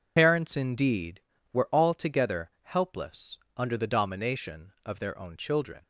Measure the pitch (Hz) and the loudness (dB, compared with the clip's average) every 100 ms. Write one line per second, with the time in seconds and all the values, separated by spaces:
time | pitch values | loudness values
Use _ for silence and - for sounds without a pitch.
0 | _ - 165 170 160 143 131 120 135 107 | _ 6 6 6 0 -2 -2 2 2 2
1 | 82 85 _ _ _ 123 - 147 165 165 | -2 -10 _ _ _ -2 2 4 4 2
2 | 160 139 120 90 82 _ - 180 185 92 | -2 0 0 -2 -6 _ -4 -2 -2 -4
3 | 73 - - - _ - 123 113 107 113 | -10 -10 -14 -16 _ -6 -4 -2 0 0
4 | 101 95 117 127 - 80 90 _ - 101 | 0 -2 -4 -4 -8 -12 -18 _ -10 -6
5 | 101 - 90 82 - 147 - 65 | -6 -8 -12 -12 -4 -4 -4 -12